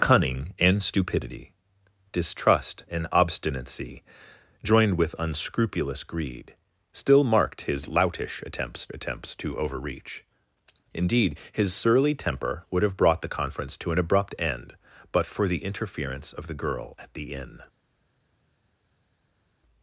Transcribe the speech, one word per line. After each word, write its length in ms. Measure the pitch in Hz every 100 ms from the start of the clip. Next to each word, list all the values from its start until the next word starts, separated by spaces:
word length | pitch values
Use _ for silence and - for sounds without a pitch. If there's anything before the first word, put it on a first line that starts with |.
Cunning 540 | - 123 73 65 80 -
and 240 | 90 101
stupidity, 720 | - 95 90 - 62 58 - _ _ _ _ _ _
distrust 720 | 87 85 - - 78 - - -
and 160 | 85 82
obstinacy, 880 | 87 87 - 80 67 62 - 76 - _ - - - _ _
joined 340 | - 110 107 85
with 160 | 82 -
unscrupulous 840 | 82 73 - - 95 87 71 67
greed, 520 | - 85 71 60 - - _ _ _
still 320 | - - 139
marked 380 | 135 110 71 -
his 260 | - 71 -
loutish 540 | 85 92 - - -
attempts 460 | - - 62 - -
attempts 480 | - - 58 - -
to 200 | 78 62
overreach. 720 | 76 67 73 - - - _ _ _ _ _ _ _
Indeed, 460 | 85 87 120 95 73 -
his 200 | - 101
surly 440 | - 113 123 147 143
temper 500 | - 67 62 78 -
would 100 | 90
have 140 | 101 92
brought 260 | 87 78
the 140 | - -
conference 420 | 69 - 71 -
to 140 | 82
an 80 | 82
abrupt 340 | 82 98 98 -
end 340 | 82 60 - - _ - -
but 160 | 87 85
for 180 | - 98
the 180 | 87
interference 680 | 98 98 110 - 69 67 69
of 160 | - 76
the 80 | 73
girl 400 | 78 62 57 -
at 160 | -
the 180 | 76 71
inn. 300 | 69 60 55 - _ _ _ _ _ _ _ _ _ _ _ _ _ _ _ _ _ _ _ _ _